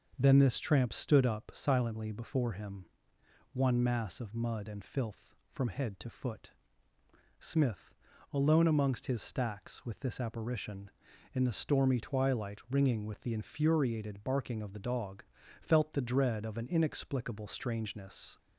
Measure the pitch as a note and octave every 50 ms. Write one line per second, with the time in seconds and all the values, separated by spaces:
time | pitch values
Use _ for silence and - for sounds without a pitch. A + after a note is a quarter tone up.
0 | _ _ - - B2 C#3 C3+ C#3 C#3 C3+ - - - - D3+ C3+ B2+ A2+ - -
1 | - - D3+ C#3 B2+ B2 A2 G#2+ - - - - - - C3+ B2+ A#2+ A#2 A2 A2+
2 | A2 G#2+ G#2 G2+ A2+ - - C3 B2 A#2 F#2+ G2 G#2+ G2+ G2 G2 F#2 _ _ _
3 | _ _ _ _ _ _ _ _ _ _ _ B2 C3 B2+ B2 A#2+ B2 B2 B2 A#2+
4 | A2+ G2 - - A#2+ G2+ G#2+ A#2 A#2 A#2 A2+ G#2+ G#2 G#2+ G#2 G#2 - - - C#3+
5 | A#2+ A2 - _ _ _ _ _ _ _ _ - C3 A2+ F2+ B2+ C#3 A2 G2 _
6 | - A#2 - - - B2+ A2 - - - _ _ _ _ _ _ _ _ _ _
7 | _ _ _ _ _ _ _ _ - - - D#3+ D3 A#2+ G2+ - - - _ _
8 | _ _ _ - - _ - C#3 C#3 D3 D#3 E3 E3 E3 D#3 C#3+ C#3 C3+ B2+ -
9 | - - B2 A2 - - - - B2 A2+ G#2 G2+ _ - - - _ B2 A2 _
10 | - B2 - - B2 A2+ - A#2 A2 A#2 B2 G#2+ - - G2+ G2 G2+ G2 _ _
11 | _ - - - - - - C3 B2+ B2 A2 - - - C#3+ C3+ C3+ C3 C3 A#2+
12 | - - - C3 C3 C3+ C3 A#2 G#2 G2+ G#2 - - - C3 C#3 C#3 C3 A#2+ A2
13 | G#2 G#2+ G#2 - - B2 A2+ G#2+ G#2 - - - D3 D#3 E3 D#3 C#3+ A#2+ A2+ A2+
14 | G2+ G#2+ G2 G#2 - C3 C3 C#3 - - A#2+ A2 G#2+ G2 G2 G#2 G2 A#2+ B2 B2
15 | G#2+ F#2+ G2 G2+ - _ _ _ - - - - - - E3 D#3 D3+ - - C#3
16 | B2 A#2 B2 C3+ C3+ B2+ A2+ G#2+ G#2 A2 G2+ A#2 A2+ - F3+ E3 E3 C#3+ - -
17 | - _ C#3+ B2+ - - G#2 G2+ G#2+ G2+ - - - B2 A#2 A2+ A2 G#2 - G#2+
18 | F#2+ G2 - - - - - _ _ _ _